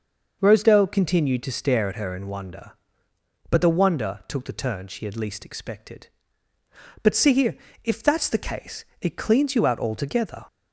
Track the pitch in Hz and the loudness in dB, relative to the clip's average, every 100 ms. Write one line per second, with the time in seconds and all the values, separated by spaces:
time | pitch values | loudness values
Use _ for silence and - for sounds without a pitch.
0 | _ _ _ _ 196 214 214 208 196 - | _ _ _ _ 4 6 6 6 4 0
1 | 190 175 143 127 131 - - 120 101 101 | 2 2 2 -2 -4 -4 0 0 0 -4
2 | 98 92 98 98 95 90 - _ _ _ | -6 -6 -8 -8 -8 -14 -16 _ _ _
3 | _ _ _ _ - 160 170 165 196 156 | _ _ _ _ -2 2 4 4 2 2
4 | 104 95 - 139 - 107 131 95 92 - | -2 -6 -8 -8 -6 -6 -4 -4 -10 -8
5 | 107 110 110 - - - - 104 - 104 | -8 -4 -6 -8 -14 -12 -12 -12 -14 -18
6 | - _ _ _ _ _ _ - - - | -18 _ _ _ _ _ _ -20 -20 0
7 | 214 - 302 254 247 - - - - 214 | 2 4 2 4 0 -2 -18 -8 -6 0
8 | - 311 - 214 - 113 - - - _ | 0 0 -2 -4 -4 -8 -10 -16 -18 _
9 | 165 - - 240 285 254 143 113 113 110 | -6 -6 0 2 2 2 0 0 -4 -4
10 | 143 233 226 - - _ _ | -2 -2 -4 -10 -16 _ _